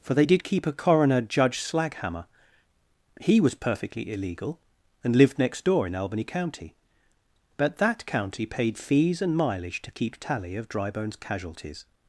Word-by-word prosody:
For -, -, -2 dB
they 150 Hz, +2 st, +6 dB
did 185 Hz, +2 st, +5 dB
keep 185 Hz, -2 st, -1 dB
a 155 Hz, -, 0 dB
coroner 145 Hz, -5 st, +4 dB
Judge 130 Hz, +3 st, +2 dB
Slaghammer. 135 Hz, -, -3 dB, 0.9 s
He -, -, +5 dB
was -, -, +4 dB
perfectly -, -, -5 dB
illegal, 100 Hz, -, -7 dB, 0.4 s
and 120 Hz, -1 st, +1 dB
lived 135 Hz, +1 st, +8 dB
next 130 Hz, -3 st, -1 dB
door 185 Hz, -, +3 dB
in 90 Hz, -, -6 dB
Albany 100 Hz, +4 st, -4 dB
County. 160 Hz, -, -6 dB, 0.8 s
But 145 Hz, +1 st, 0 dB
that 215 Hz, +2 st, +1 dB
county 100 Hz, +3 st, -3 dB
paid 115 Hz, -1 st, -2 dB
fees 160 Hz, +5 st, +2 dB
and 175 Hz, -5 st, +1 dB
mileage 100 Hz, -, -2 dB
to -, -, -14 dB
keep 115 Hz, 0 st, -5 dB
tally 95 Hz, -11 st, -5 dB
of 115 Hz, +1 st, -8 dB
Drybone's 105 Hz, 0 st, -5 dB
casualties. 85 Hz, -8 st, -9 dB
125 Hz, 160 wpm, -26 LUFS, 100-155 Hz, 0.9 s, lived